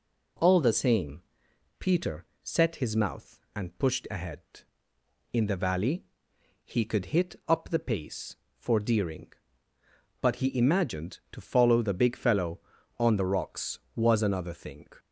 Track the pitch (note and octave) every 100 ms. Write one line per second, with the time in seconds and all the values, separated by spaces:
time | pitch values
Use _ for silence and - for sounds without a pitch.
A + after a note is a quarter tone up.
0 | _ _ _ - F3 F#3 C3 - B2+ A2+
1 | D2 D2+ _ _ _ _ _ _ - F3+
2 | - D#2 _ _ - - E3 - A#2 G#2+
3 | G#2 A#2 - - _ G#2+ F2+ _ C3 -
4 | - F#2 F2 D#2 _ - _ _ _ _
5 | _ _ _ A#2+ G#2 F#2+ F#2 F#2 A2 F3
6 | _ _ _ _ _ _ _ A#2 G#2+ G#2+
7 | F#2+ D#3+ F3+ - - E3 - E3 - G2+
8 | - - - - _ _ - A2+ G#2+ A2+
9 | E2+ D#2 - _ _ _ _ _ _ _
10 | _ _ B2+ - C3 B2+ B2 F#3 C#3+ D2+
11 | E2 - _ - - B2+ A#2+ A#2+ G#2 F#2
12 | B2 - B2+ G#2 F2 E2 _ _ _ -
13 | A#2 G#2 F#2 F#2+ D#2 - - - _ -
14 | A2+ A2 G#2 F#2+ E2+ E2+ C#2+ C#2+ - -
15 | _